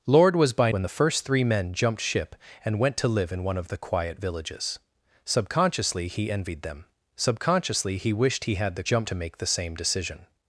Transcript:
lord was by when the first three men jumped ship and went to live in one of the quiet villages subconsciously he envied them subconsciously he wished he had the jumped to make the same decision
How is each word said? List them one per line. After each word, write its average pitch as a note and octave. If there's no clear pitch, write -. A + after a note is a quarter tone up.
lord E3+
was D3+
by A#2
when G2
the F#2
first -
three C3
men G2+
jumped A2+
ship -
and G#2+
went C3+
to -
live G2+
in F#2
one F#2+
of F2
the F#2+
quiet E2+
villages E2+
subconsciously G#2+
he G#2+
envied F2
them D2+
subconsciously A#2+
he A2
wished B2
he G#2+
had F#2+
the F#2+
jumped A2+
to G2
make E2+
the -
same E2+
decision E2